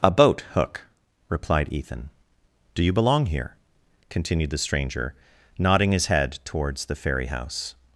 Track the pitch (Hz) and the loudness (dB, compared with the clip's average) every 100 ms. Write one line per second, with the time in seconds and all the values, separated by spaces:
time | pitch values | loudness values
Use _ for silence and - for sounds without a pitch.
0 | 95 92 143 78 - - 67 - - _ | 4 6 6 4 -2 -2 -2 -4 -18 _
1 | _ _ _ 80 - 78 73 73 - 60 | _ _ _ -6 0 0 0 -6 -8 -12
2 | 67 _ _ _ _ _ _ - 87 95 | -12 _ _ _ _ _ _ 0 2 4
3 | 117 147 120 76 60 _ _ _ _ _ | 2 2 0 -2 -6 _ _ _ _ _
4 | _ - 80 82 76 76 - 73 67 - | _ -6 -2 0 0 -4 -2 -2 -2 -4
5 | 62 - _ _ _ - 92 95 101 95 | -8 -8 _ _ _ -2 4 4 4 2
6 | - 80 67 - - 80 71 69 - 73 | 2 0 0 -6 -8 -4 -4 -6 -8 -6
7 | - 65 64 65 65 - - - _ | -2 -4 -4 -6 -8 -10 -12 -16 _